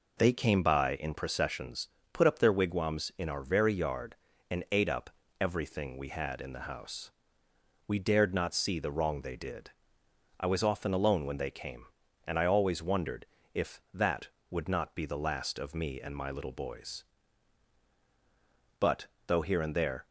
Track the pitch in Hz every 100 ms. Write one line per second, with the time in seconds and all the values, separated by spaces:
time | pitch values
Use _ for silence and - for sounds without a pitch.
0 | _ - 117 123 120 98 82 73 67 69
1 | 78 76 82 - 76 - 64 60 - _
2 | _ - 151 - 117 98 92 90 80 78
3 | - - 82 71 65 95 110 98 78 64
4 | 60 - _ _ _ 90 - 101 92 64
5 | - _ _ _ 92 87 73 - 71 64
6 | 69 82 73 65 67 64 64 67 - -
7 | - _ _ _ _ _ _ _ - 104
8 | 95 107 101 92 87 - - 85 76 73
9 | 78 73 65 64 65 60 - _ _ _
10 | _ _ _ _ 90 92 107 104 98 95
11 | 107 92 69 71 69 - 69 62 - _
12 | _ _ - 82 87 101 98 82 82 95
13 | 71 60 - _ _ 87 82 - _ 92
14 | 101 73 - _ _ 87 80 90 76 -
15 | 76 73 78 71 - - 73 80 78 65
16 | 69 71 69 69 69 67 65 57 - -
17 | _ _ _ _ _ _ _ _ _ _
18 | _ _ _ _ _ _ _ _ 92 69
19 | - _ - 85 80 90 78 78 76 65
20 | -